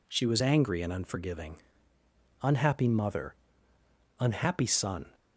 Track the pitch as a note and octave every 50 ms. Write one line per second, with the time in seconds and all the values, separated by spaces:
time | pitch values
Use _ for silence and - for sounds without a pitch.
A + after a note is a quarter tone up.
0 | _ _ - - B2+ A#2 A#2 A2 C3 C3 D3 D#3 C#3 G#2 F2+ E2+ F2 E2+ F2+ F#2
1 | F2 - - F#2 F2+ F#2 F2 D#2+ D#2+ D#2 D#2+ - - _ _ _ _ _ _ _
2 | _ _ _ _ _ _ _ _ - C3+ D3 B2 C#3 D3+ C#3 - C3 A#2+ A#2 A2
3 | G#2 G#2 - D#2 C2+ C2+ - _ _ _ _ _ _ _ _ _ _ _ _ _
4 | _ _ _ - B2+ B2 G#2 - - E3 - - B2 - - - - G2+ F#2+ D#2+
5 | C2+ - - _ _ _ _